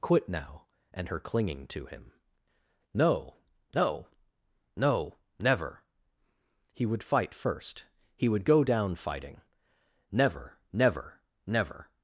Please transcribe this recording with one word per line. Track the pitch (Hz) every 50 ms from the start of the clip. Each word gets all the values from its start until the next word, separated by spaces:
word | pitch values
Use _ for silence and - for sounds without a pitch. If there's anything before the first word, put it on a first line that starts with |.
Quit | - - 175 165 -
now, | - 90 78 71 71 76 - _ _ _ _ _ _ -
and | - 90 87
her | 87 80
clinging | _ - - 117 110 92 73 67 67
to | - - - 65
him. | - 62 62 62 58 _ _ _ _ _ _ _ _ _ _ _ _ _ _ _ _ -
No! | 107 151 170 120 76 65 65 _ _ _ _ _ _ _ _ -
No! | 156 151 104 76 - - _ _ _ _ _ _ _ _ _ _ _ _ _ _
No! | - 127 143 123 92 76 - - _ _ _ _ _
Never!! | 104 127 135 101 80 65 - - _ _ _ _ _ _ _ _ _ _ _ _ _ _ _ _ _ _ _
He | - 123
would | 107 113 107 -
fight | - 143 127 95 - -
first. | - - 123 78 67 - - - - - _ _ _ _ _ _
He | _ 123 117
would | 107 104 92
go | - 151 156 139
down | 127 120 110 104 95 85
fighting. | - - 78 73 69 67 69 - - _ _ _ _ _ _ _ _ _ _ _ _ _ _
Never! | 95 113 139 131 - - - - - _ _ _
Never! | - 107 127 123 90 64 - - - _ _ _ _ _ _
Never! | - 110 113 98 78 - - - _ _ _